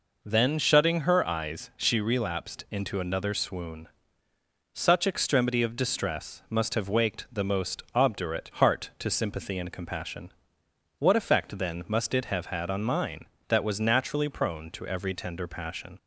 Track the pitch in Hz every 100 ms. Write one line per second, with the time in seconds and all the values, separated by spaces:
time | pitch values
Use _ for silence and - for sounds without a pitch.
0 | _ _ 107 110 127 156 - 147 160 170
1 | 143 180 - 82 78 80 - - - 113
2 | 104 123 98 85 - - - 104 98 101
3 | 90 95 101 104 - 90 85 80 80 _
4 | _ _ _ _ _ _ _ - - 175
5 | 196 - - 131 123 120 117 117 127 -
6 | 92 78 - - _ 113 110 113 98 110
7 | 113 - - 107 98 98 90 - - 120
8 | 135 104 85 82 - - 123 - - _
9 | 107 - 107 95 - 92 90 - 87 82
10 | 82 - 87 _ _ _ _ _ _ _
11 | 156 220 - 110 - 98 90 85 85 110
12 | - 127 - 92 - 87 87 98 110 156
13 | 117 78 - _ _ 110 104 101 110 120
14 | - 147 147 - 113 82 80 - - 92
15 | 95 90 92 85 87 - 82 - 90 92